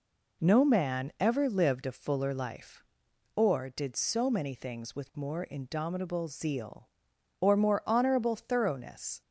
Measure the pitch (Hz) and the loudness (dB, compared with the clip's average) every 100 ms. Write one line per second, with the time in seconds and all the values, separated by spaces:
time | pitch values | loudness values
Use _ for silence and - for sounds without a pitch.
0 | _ _ _ _ 165 220 294 220 139 127 | _ _ _ _ 4 6 6 4 2 -2
1 | 135 _ 202 247 277 190 160 127 127 - | -6 _ 0 2 0 2 2 2 -4 -6
2 | - 139 135 131 123 - - - _ _ | -2 -2 0 -4 -6 -8 -18 -20 _ _
3 | _ _ _ - 220 143 131 - 139 - | _ _ _ 0 2 2 -2 -4 -4 -4
4 | - 226 254 220 143 127 127 117 113 143 | -4 -2 0 0 -2 -6 -8 -8 -8 -8
5 | 135 151 143 160 - 143 127 156 165 180 | -8 -8 -6 -6 -6 -8 -6 -4 -4 -4
6 | 180 175 165 - 160 135 107 - - _ | -4 -4 -4 -4 -4 -4 -6 -12 -20 _
7 | _ _ _ _ 196 202 208 202 - 233 | _ _ _ _ 2 4 2 0 2 2
8 | 262 262 226 226 - 247 208 135 117 - | 2 2 0 -4 -2 0 0 -2 -10 -12
9 | - - _ | -12 -14 _